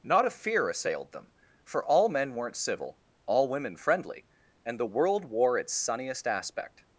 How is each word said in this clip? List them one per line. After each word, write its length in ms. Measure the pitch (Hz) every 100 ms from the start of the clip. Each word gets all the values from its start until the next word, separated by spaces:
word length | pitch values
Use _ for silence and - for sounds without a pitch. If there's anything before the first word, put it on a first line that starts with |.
Not 220 | 120 185
a 60 | 247
fear 380 | - 220 220 110
assailed 420 | - - 76 69
them; 200 | 78 - _ _ _
for 200 | - 147
all 240 | - 156 220
men 260 | 143 139
weren't 200 | 120 117
civil, 440 | - - 101 65 - _ _ -
all 220 | 120 135
women 280 | 139 131 85
friendly, 500 | - 180 80 - _ _ _ _
and 160 | 117 120
the 60 | 117
world 380 | 110 175 202
wore 340 | 156 110 123 120
its 160 | -
sunniest 520 | - - 117 131 127 120
aspect. 600 | 101 - - - _ _